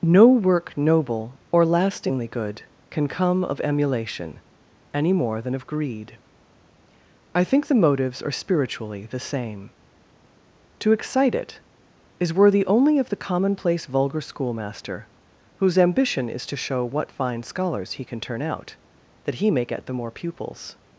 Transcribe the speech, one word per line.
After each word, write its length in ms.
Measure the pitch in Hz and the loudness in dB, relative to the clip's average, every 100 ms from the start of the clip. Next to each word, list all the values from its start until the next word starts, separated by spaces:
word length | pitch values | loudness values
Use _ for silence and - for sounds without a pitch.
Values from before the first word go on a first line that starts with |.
No 220 | 165 180 | 6 8
work 500 | 240 254 185 175 - | 8 8 4 2 -2
noble 640 | - 151 160 127 113 113 135 _ | -2 2 2 2 -4 -6 -14 _
or 120 | 170 | 2
lastingly 640 | 165 170 196 - - 131 117 | 4 4 2 -2 -4 -2 -4
good 360 | 123 107 104 - _ _ | -4 -4 -8 -16 _ _
can 180 | - 147 | -4 -4
come 360 | - 185 185 | 0 0 0
of 180 | 185 143 | -2 -2
emulation 800 | 147 147 147 123 110 - 82 76 _ _ _ _ _ | -2 0 0 -2 -4 -8 -10 -12 _ _ _ _ _
any 180 | 147 160 | -2 0
more 300 | 190 120 110 | 2 0 -2
than 100 | 120 | -4
of 140 | 131 - | -6 -6
greed: 500 | 151 147 107 107 - _ _ _ _ _ _ _ _ _ _ _ | -6 -4 -6 -12 -20 _ _ _ _ _ _ _ _ _ _ _
I 80 | 180 | -2
think 240 | 180 277 - | 2 2 4
the 160 | 254 | 4
motives 360 | 160 135 131 127 | 4 2 -2 -4
are 120 | - | -8
spiritually 760 | - - 170 127 - 107 104 | -8 -2 0 0 -4 -8 -10
the 140 | 107 127 | -8 -10
same. 560 | - 139 117 101 98 _ _ _ _ _ _ _ _ _ _ _ | -6 -6 -6 -10 -16 _ _ _ _ _ _ _ _ _ _ _
To 120 | 214 | 0
excite 440 | 220 - 262 277 | 0 0 0 2
it 260 | 110 - - _ _ _ _ _ _ | 0 -6 -16 _ _ _ _ _ _
is 140 | 175 | -2
worthy 320 | 165 202 196 | 6 6 6
only 320 | - 220 285 294 | 4 4 4 2
of 120 | 247 | 0
the 120 | 208 | -6
commonplace 640 | - 180 196 202 175 170 | -2 0 0 0 0 -2
vulgar 360 | - 131 139 151 | 0 0 0 -2
schoolmaster, 880 | - - 127 113 104 104 - 95 - _ _ _ _ _ | -8 -6 -4 -4 -8 -10 -10 -10 -12 _ _ _ _ _
whose 200 | 190 170 | 2 4
ambition 520 | 180 175 262 - 120 | 4 4 0 -2 -4
is 180 | - - | -6 -8
to 80 | |
show 280 | 139 - 127 | -8 -4 -4
what 280 | 123 139 - | -2 -4 -6
fine 320 | - 127 120 | -4 -4 -4
scholars 480 | 120 - 185 117 110 | -8 -4 -2 -4 -6
he 140 | - | -10
can 140 | 123 113 | -8 -8
turn 220 | - 117 | -6 -6
out, 360 | 156 101 - - _ _ _ _ | -4 -6 -10 -20 _ _ _ _
that 200 | - 123 | -8 -2
he 60 | 214 | 0
may 160 | 143 120 | 0 -2
get 200 | 127 - | -6 -6
the 80 | |
more 180 | 127 117 | -8 -8
pupils. 680 | - 170 - - - - - _ | -8 -10 -8 -12 -12 -18 -20 _